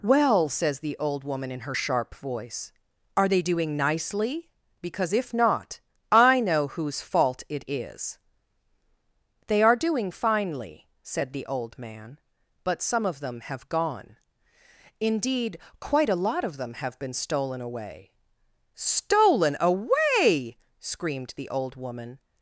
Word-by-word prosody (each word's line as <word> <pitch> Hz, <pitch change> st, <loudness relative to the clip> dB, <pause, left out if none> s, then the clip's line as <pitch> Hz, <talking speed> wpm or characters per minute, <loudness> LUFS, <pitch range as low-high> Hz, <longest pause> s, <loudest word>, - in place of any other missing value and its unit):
"Well," 235 Hz, -, +5 dB
says 145 Hz, 0 st, -1 dB
the 150 Hz, -1 st, -6 dB
old 145 Hz, -2 st, -3 dB
woman 135 Hz, -2 st, -5 dB
in 125 Hz, 0 st, -8 dB
her 135 Hz, +2 st, -6 dB
sharp 125 Hz, -4 st, -1 dB
voice, 120 Hz, -4 st, -7 dB, 0.5 s
"are 195 Hz, 0 st, +6 dB
they 190 Hz, -2 st, +3 dB
doing 165 Hz, -3 st, -1 dB
nicely? 205 Hz, -, -1 dB, 0.3 s
Because 175 Hz, +1 st, -4 dB
if 240 Hz, +2 st, 0 dB
not, 235 Hz, -1 st, +1 dB, 0.3 s
I 250 Hz, +4 st, +9 dB
know 155 Hz, -, +1 dB
whose 150 Hz, -3 st, -4 dB
fault 130 Hz, -1 st, +1 dB
it 145 Hz, -2 st, -6 dB
is." 135 Hz, -4 st, -6 dB, 1.3 s
"They 210 Hz, -1 st, +3 dB
are 230 Hz, +2 st, +8 dB
doing 245 Hz, -, -1 dB
finely," 170 Hz, -, -2 dB
said 130 Hz, 0 st, -4 dB
the 135 Hz, -, -7 dB
old 125 Hz, -3 st, -6 dB
man; 115 Hz, +4 st, -13 dB, 0.4 s
"but 180 Hz, -2 st, -2 dB
some 230 Hz, -3 st, 0 dB
of 175 Hz, -7 st, -2 dB
them 125 Hz, -4 st, -8 dB
have 135 Hz, +2 st, -10 dB
gone. 160 Hz, -, -3 dB, 0.8 s
Indeed, 225 Hz, +2 st, -1 dB, 0.2 s
quite 295 Hz, -3 st, +2 dB
a 180 Hz, -2 st, +1 dB
lot 225 Hz, -, 0 dB
of 145 Hz, -, -5 dB
them 125 Hz, -3 st, -7 dB
have 130 Hz, -1 st, -7 dB
been 130 Hz, -2 st, -7 dB
stolen 135 Hz, -2 st, -2 dB
away." 120 Hz, -3 st, -10 dB, 0.6 s
"Stolen 380 Hz, -, +4 dB
away!" 180 Hz, -, +3 dB, 0.2 s
screamed 135 Hz, -7 st, -5 dB
the 135 Hz, -, -9 dB
old 130 Hz, -1 st, -4 dB
woman 125 Hz, 0 st, -11 dB
150 Hz, 140 wpm, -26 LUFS, 130-210 Hz, 1.3 s, I